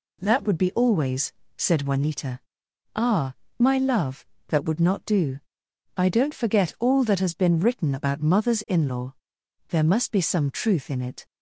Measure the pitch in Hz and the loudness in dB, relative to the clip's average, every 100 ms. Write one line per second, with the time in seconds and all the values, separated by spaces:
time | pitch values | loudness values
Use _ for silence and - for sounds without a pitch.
0 | _ _ 190 240 202 165 185 - 247 190 | _ _ 0 0 0 0 0 2 2 2
1 | 135 131 - _ - - - 156 139 135 | 0 -2 -6 _ -20 -8 -2 0 0 -2
2 | 147 151 135 123 _ _ _ _ _ - | -2 -4 -8 -10 _ _ _ _ _ -4
3 | 240 196 135 - - _ 247 269 262 240 | 0 0 -2 -8 -20 _ 0 2 0 0
4 | 135 135 _ - - 147 160 156 170 202 | 0 -6 _ -20 -2 -2 0 2 2 0
5 | - 208 147 135 _ _ _ _ _ - | 0 0 0 -4 _ _ _ _ _ -2
6 | 185 226 285 - 220 208 175 - 247 269 | 0 2 0 -2 0 2 0 -2 0 2
7 | 220 185 185 - 180 170 202 - 147 135 | 2 0 0 0 2 4 2 0 -2 -2
8 | 139 139 151 190 226 226 - 175 143 123 | -2 0 2 2 0 -4 -2 0 0 -4
9 | 127 _ _ _ _ _ _ 160 156 214 | -8 _ _ _ _ _ _ 0 2 0
10 | - 202 - 170 143 - 226 175 - 131 | 0 -2 0 -2 -2 -2 0 0 -2 -6
11 | 127 - - _ | -6 -10 -20 _